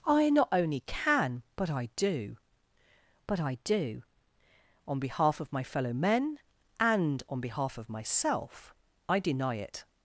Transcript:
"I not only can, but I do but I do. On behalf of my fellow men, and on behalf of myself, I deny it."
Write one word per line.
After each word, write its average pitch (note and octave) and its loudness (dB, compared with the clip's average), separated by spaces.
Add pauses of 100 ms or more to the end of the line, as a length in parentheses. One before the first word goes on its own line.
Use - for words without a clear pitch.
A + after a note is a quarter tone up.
"I D4+ 6
not D4 6
only D#3+ 2
can, D3 0 (120)
but F#3 -2
I B2+ -4
do B2 -2 (880)
but G3 -2
I C3+ -2
do. C#3+ -2 (840)
On C#3 -2
behalf D3 0
of D3 -6
my C3+ -2
fellow B2+ -2
men, A#3 0 (400)
and F#3 2
on C3 -4
behalf C3 -4
of A2+ -12
myself, A#2+ -4 (340)
I F#3+ 2
deny C3+ 0
it." - -10 (200)